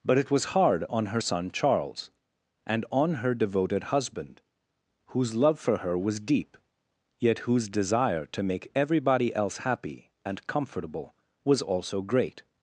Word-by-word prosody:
But 130 - +4
it 140 0 +1
was 140 +5 +1
hard 190 -1 +5
on 110 -3 -1
her 115 +3 -1
son 90 -4 -2
Charles, - - 0 0.6
and 110 +1 -1
on 150 +6 +2
her 125 -2 0
devoted 100 -4 0
husband, 125 - -3 0.7
whose 125 -3 -1
love 150 +6 +4
for - - +1
her 90 -1 -2
was 105 +3 -1
deep, 105 - -1 0.6
yet 115 -2 +3
whose 120 -3 +1
desire 105 - +1
to 100 - -5
make 95 -1 -3
everybody 135 -4 +3
else 105 -4 -1
happy 65 -4 -5
and 100 -1 -7
comfortable 95 - -5 0.3
was 140 -2 +4
also 90 +2 -2
great. 125 +6 -1
110 Hz, 150 wpm, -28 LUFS, 95-130 Hz, 0.7 s, hard